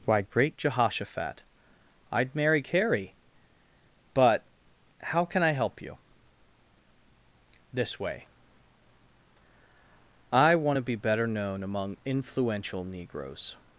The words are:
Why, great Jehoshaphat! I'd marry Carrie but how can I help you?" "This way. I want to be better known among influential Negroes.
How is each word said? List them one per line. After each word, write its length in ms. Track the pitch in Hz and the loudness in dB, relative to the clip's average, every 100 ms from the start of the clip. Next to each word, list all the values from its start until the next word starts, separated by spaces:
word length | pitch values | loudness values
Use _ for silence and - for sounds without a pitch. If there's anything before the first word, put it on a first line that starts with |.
Why, 160 | - 107 | 2 0
great 380 | 101 117 147 - | 2 0 0 0
Jehoshaphat! 840 | 147 123 113 - 101 - 80 - - _ _ _ _ _ _ | -4 2 0 0 -8 -8 -8 -10 -20 _ _ _ _ _ _
I'd 240 | 110 131 147 | -2 -2 0
marry 260 | 151 156 | 2 2
Carrie 540 | 135 175 220 120 95 - _ _ _ _ _ _ _ _ _ - | 2 0 2 0 -2 -18 _ _ _ _ _ _ _ _ _ 4
but 240 | 123 107 _ _ _ _ _ _ | 6 4 _ _ _ _ _ _
how 240 | - 165 | -2 -2
can 200 | 175 190 | 0 2
I 80 | 165 | 2
help 280 | 143 110 - | 2 -2 -2
you?" 160 | 69 - _ _ _ _ _ _ _ _ _ _ _ _ _ _ _ - _ | -16 -16 _ _ _ _ _ _ _ _ _ _ _ _ _ _ _ -20 _
"This 280 | 127 120 - | -4 -4 -4
way. 260 | 95 65 - _ _ _ _ _ _ _ _ _ _ _ _ _ _ _ - - - _ - | -6 -8 -16 _ _ _ _ _ _ _ _ _ _ _ _ _ _ _ -20 -20 -20 _ 0
I 240 | 123 156 170 | 4 6 4
want 220 | 147 | 2
to 60 | 135 | 0
be 140 | 123 | -2
better 320 | 113 110 110 117 | -2 0 0 0
known 380 | 107 101 95 | -2 -4 -4
among 320 | 98 101 98 98 | -6 -4 -6 -8
influential 800 | 135 135 131 - 120 104 - 95 | -4 -4 -4 -2 -2 -2 -6 -8
Negroes. 720 | 92 92 85 76 67 78 - - _ | -8 -10 -10 -10 -10 -10 -12 -12 _